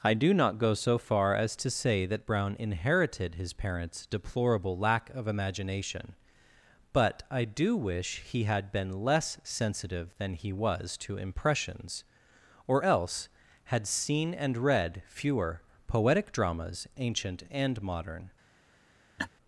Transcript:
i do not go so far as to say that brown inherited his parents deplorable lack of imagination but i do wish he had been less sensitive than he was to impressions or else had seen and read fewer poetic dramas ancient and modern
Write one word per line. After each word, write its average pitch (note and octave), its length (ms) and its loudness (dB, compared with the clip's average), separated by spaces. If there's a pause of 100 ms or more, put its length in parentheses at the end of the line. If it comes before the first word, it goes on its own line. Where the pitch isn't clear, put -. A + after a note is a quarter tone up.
i A2 120 6
do D3 180 4
not A#2+ 240 4
go A2 160 4
so A#2+ 240 2
far G2+ 380 4
as A2 220 0
to - 120 -4
say G#2 380 2
that G#2 180 -2
brown G2+ 320 0
inherited G#2+ 800 0
his F2 180 -6
parents F2 560 -4
deplorable G#2+ 680 0
lack A2 360 2
of B2+ 160 -6
imagination G2 880 -4 (800)
but A2+ 380 4
i B2+ 160 0
do D#3 300 0
wish F#2 500 -2
he A#2+ 180 -2
had G2+ 280 0
been F#2+ 320 -2
less D3 400 0
sensitive F2+ 760 -4
than G2 160 -4
he G2 180 -6
was F#2+ 460 -2
to - 200 -8
impressions - 840 -4 (640)
or C3 160 4
else A#2+ 480 0 (360)
had A2+ 220 -2
seen D#3+ 460 0
and C#3 240 -2
read G2 520 2
fewer F#2+ 520 -2 (260)
poetic C3 440 2
dramas F2 560 -2 (100)
ancient A2 540 -4
and C3 320 -2
modern F2 480 -6 (1160)